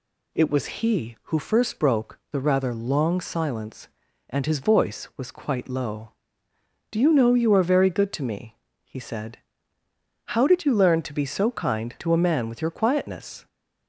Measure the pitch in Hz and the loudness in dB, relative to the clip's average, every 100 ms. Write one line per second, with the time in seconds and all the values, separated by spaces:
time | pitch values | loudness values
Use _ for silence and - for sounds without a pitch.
0 | _ _ _ - 156 143 - - 226 202 | _ _ _ 0 2 0 -2 -4 0 0
1 | 117 117 - 156 - 226 247 - 143 113 | -4 -12 -4 -4 0 0 0 0 2 2
2 | - - _ 139 143 135 127 113 117 139 | -2 -18 _ -2 0 0 0 -4 -2 0
3 | 160 180 - 165 156 117 107 - - _ | 0 -2 -4 -4 -4 -4 -8 -12 -20 _
4 | _ _ _ 139 139 147 170 214 101 - | _ _ _ -4 -2 0 4 4 2 -4
5 | - - 127 - - 127 - 127 120 107 | -14 -10 -10 -8 -4 -4 -4 -6 -4 -6
6 | 110 _ _ _ _ _ _ _ _ 214 | -12 _ _ _ _ _ _ _ _ 0
7 | 285 294 240 247 233 202 175 185 190 180 | 4 4 4 4 4 4 4 4 4 2
8 | 196 - 127 104 113 _ _ _ _ 131 | -2 -2 -4 -4 -10 _ _ _ _ -12
9 | - 110 110 113 _ _ _ _ _ _ | -8 -8 -8 -12 _ _ _ _ _ _
10 | _ _ - 226 277 359 285 220 185 165 | _ _ -4 0 2 2 2 4 4 4
11 | - 147 139 - 220 - 151 110 117 - | 0 -4 -4 0 -2 0 -2 -2 -4 -6
12 | 170 165 175 151 113 113 160 - 226 285 | 0 2 2 0 -2 -4 -6 0 0 0
13 | - 95 - - _ _ _ _ | -4 -10 -12 -18 _ _ _ _